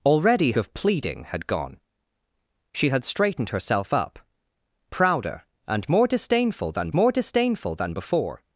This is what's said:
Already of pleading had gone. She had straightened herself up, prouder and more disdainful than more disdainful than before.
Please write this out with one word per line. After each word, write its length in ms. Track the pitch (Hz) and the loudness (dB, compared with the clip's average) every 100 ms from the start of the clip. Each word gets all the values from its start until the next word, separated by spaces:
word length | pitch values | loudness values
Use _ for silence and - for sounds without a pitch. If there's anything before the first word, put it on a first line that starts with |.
Already 500 | 139 151 190 240 143 113 | 4 4 4 4 2 2
of 160 | 101 | -2
pleading 540 | - 196 180 92 62 - | -2 0 0 -4 -8 -8
had 160 | 85 - | -8 -4
gone. 320 | 87 69 - _ _ _ _ _ _ _ _ _ | -4 -4 -12 _ _ _ _ _ _ _ _ _
She 160 | - 147 | -2 0
had 160 | 131 | 0
straightened 460 | - - 202 180 110 | -2 0 0 0 -4
herself 420 | 98 - 104 98 | -4 0 -2 0
up, 280 | 139 85 - _ _ _ _ _ _ _ | -2 -2 -10 _ _ _ _ _ _ _
prouder 540 | - 185 160 85 - _ _ - | 0 0 2 -4 -8 _ _ -4
and 200 | 107 98 | -4 2
more 200 | 180 247 | 2 4
disdainful 640 | 254 - 233 240 - 82 | 0 2 2 2 -2 -4
than 180 | 80 85 | -2 0
more 200 | 151 233 | 2 2
disdainful 640 | 254 - 240 247 220 90 80 | 2 0 0 0 -2 -4 -4
than 180 | 87 | -4
before. 500 | 87 - 170 92 60 _ | -4 -2 0 0 -8 _